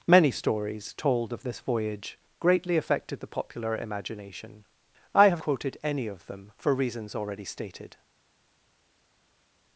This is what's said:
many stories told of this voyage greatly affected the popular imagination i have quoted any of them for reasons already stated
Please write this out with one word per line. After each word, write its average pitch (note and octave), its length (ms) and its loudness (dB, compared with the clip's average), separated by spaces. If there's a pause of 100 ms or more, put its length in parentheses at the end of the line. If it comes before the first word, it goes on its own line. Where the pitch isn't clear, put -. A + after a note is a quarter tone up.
many F3 240 8
stories G#2+ 640 -4
told A#2+ 340 2
of A#2 120 -8
this B2 160 -6
voyage G#2+ 580 -4 (220)
greatly F3+ 360 2
affected C#3+ 440 -2
the C3 80 -10
popular A2+ 500 -4
imagination G#2 840 -10 (500)
i G3+ 160 8
have F3 140 2
quoted C#3+ 460 -2
any C#3+ 240 -2
of G2 180 -10
them G2 300 -12
for D3 180 0
reasons A#2 400 -2
already G#2 320 -4
stated - 520 -12 (1800)